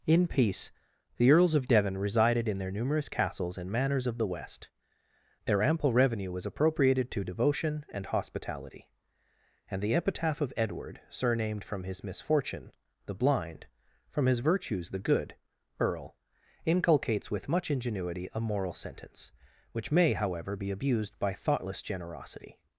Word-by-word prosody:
In 170 Hz, +3 st, +6 dB
peace, 115 Hz, -, +1 dB, 0.5 s
the 120 Hz, +2 st, +6 dB
earls 170 Hz, +3 st, +8 dB
of 140 Hz, -5 st, +2 dB
Devon 105 Hz, -6 st, +4 dB
resided 115 Hz, +4 st, +3 dB
in 105 Hz, -2 st, 0 dB
their 95 Hz, -1 st, -4 dB
numerous 140 Hz, +9 st, 0 dB
castles 90 Hz, 0 st, -2 dB
and 90 Hz, 0 st, -6 dB
manors 130 Hz, +3 st, +1 dB
of 120 Hz, -1 st, -2 dB
the 115 Hz, -, +1 dB
west; 90 Hz, -6 st, -7 dB, 0.7 s
their 100 Hz, -, +3 dB
ample 145 Hz, +1 st, +3 dB
revenue 115 Hz, -7 st, +3 dB
was 90 Hz, 0 st, -5 dB
appropriated 135 Hz, -5 st, +2 dB
to 100 Hz, -, -2 dB
devotion 145 Hz, -, 0 dB
and 100 Hz, -1 st, -6 dB
hospitality; -, -, -5 dB, 0.8 s
and 95 Hz, -, -3 dB
the 105 Hz, +3 st, 0 dB
epitaph 165 Hz, -3 st, 0 dB
of 135 Hz, -3 st, -1 dB
Edward, 115 Hz, -2 st, -3 dB
surnamed 110 Hz, -4 st, -1 dB
from 100 Hz, -3 st, -6 dB
his 95 Hz, 0 st, -6 dB
misfortune, 125 Hz, -, -2 dB, 0.3 s
the 100 Hz, -, -5 dB
blind, 95 Hz, -, 0 dB, 0.4 s
from 145 Hz, -, 0 dB
his 130 Hz, -1 st, +4 dB
virtues, 120 Hz, -, 0 dB
the 95 Hz, -, -4 dB
good, 95 Hz, -, 0 dB, 0.4 s
earl, -, -, -2 dB, 0.5 s
inculcates 160 Hz, -, +3 dB
with 105 Hz, -2 st, -4 dB
much 175 Hz, -1 st, 0 dB
ingenuity 95 Hz, -, -2 dB
a 110 Hz, -, -3 dB
moral 100 Hz, -5 st, -2 dB
sentence, -, -, -9 dB, 0.4 s
which 115 Hz, +3 st, -5 dB
may, 170 Hz, +1 st, +6 dB
however, 100 Hz, -1 st, -3 dB
be 100 Hz, 0 st, -4 dB
abused 110 Hz, -1 st, -1 dB
by 100 Hz, -1 st, 0 dB
thoughtless 95 Hz, -, -1 dB
generosity. 85 Hz, -7 st, -8 dB
115 Hz, 150 wpm, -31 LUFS, 95-145 Hz, 0.8 s, earls